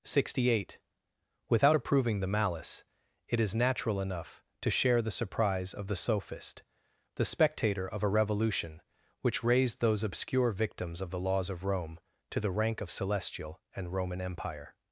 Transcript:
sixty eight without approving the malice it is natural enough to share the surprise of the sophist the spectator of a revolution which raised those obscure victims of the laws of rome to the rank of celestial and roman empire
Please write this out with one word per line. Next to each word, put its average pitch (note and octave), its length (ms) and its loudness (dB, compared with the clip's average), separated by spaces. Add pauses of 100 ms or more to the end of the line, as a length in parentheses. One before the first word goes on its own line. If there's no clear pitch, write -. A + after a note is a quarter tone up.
sixty - 380 0
eight A#2+ 380 0 (720)
without C#3 260 6
approving A#2+ 460 2
the F#2+ 80 0
malice F#2+ 560 -2 (420)
it A2+ 140 0
is G2+ 140 0
natural A#2 460 0
enough F#2+ 440 -6 (160)
to A#2+ 100 0
share A#2+ 320 2
the G#2+ 80 -2
surprise G2 640 0
of F#2+ 140 -6
the G2 80 0
sophist - 680 -2 (540)
the A#2+ 80 0
spectator G2+ 640 2
of G2+ 160 -4
a G#2 40 2
revolution G#2 720 0 (420)
which - 200 0
raised B2 380 2
those A2 240 2
obscure B2 480 0
victims F#2 500 -2
of F2+ 80 -4
the F2+ 100 -2
laws F#2+ 300 0
of F2 140 -6
rome F2 340 -2 (320)
to - 80 -2
the G2+ 140 0
rank A2 280 -2
of G2 120 -4
celestial F#2+ 680 -4 (140)
and F2+ 180 -6
roman F#2 280 -2
empire E2+ 560 -8 (160)